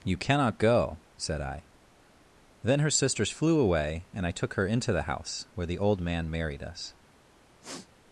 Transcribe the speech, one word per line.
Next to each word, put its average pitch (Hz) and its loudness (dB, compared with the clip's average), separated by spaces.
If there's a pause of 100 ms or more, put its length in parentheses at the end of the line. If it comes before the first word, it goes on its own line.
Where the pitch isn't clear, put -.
"You 92 0
cannot 139 2
go," 107 4 (180)
said 76 -6
I. 69 -8 (960)
"'Then 131 2
her 151 2
sisters 131 2
flew 160 2
away, 82 2
and 101 -4
I 85 0
took - -4
her 98 2
into 117 0
the 76 0
house, - -8 (100)
where 87 -4
the 87 -4
old 101 2
man 85 -2
married 80 -4
us. - -12 (1160)